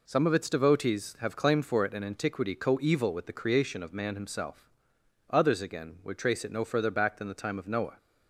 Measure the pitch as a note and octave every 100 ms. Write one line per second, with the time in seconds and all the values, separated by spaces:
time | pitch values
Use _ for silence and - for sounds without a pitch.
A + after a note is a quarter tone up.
0 | - C3 D#3+ D#3+ - D3 C#3+ D3 B2+ G#2
1 | - - A2+ - C#3+ D3+ C#3 A#2 G2 G#2
2 | G2+ G2+ D3+ - G#2 F2+ - C3 D3+ D#3+
3 | A2+ E2+ - - A2+ B2+ C3+ G2 E2+ G2
4 | G#2 G2+ G2+ - D#2 - _ _ _ _
5 | _ _ _ D3 D#3 G2 F#2+ E2+ D#2+ E2+
6 | G2 G2 B2+ A2+ G#2 G#2+ A2 A#2+ G#2+ G2
7 | G#2 - G2+ F#2+ G#2+ G2 F#2+ A#2 G2 -
8 | _ _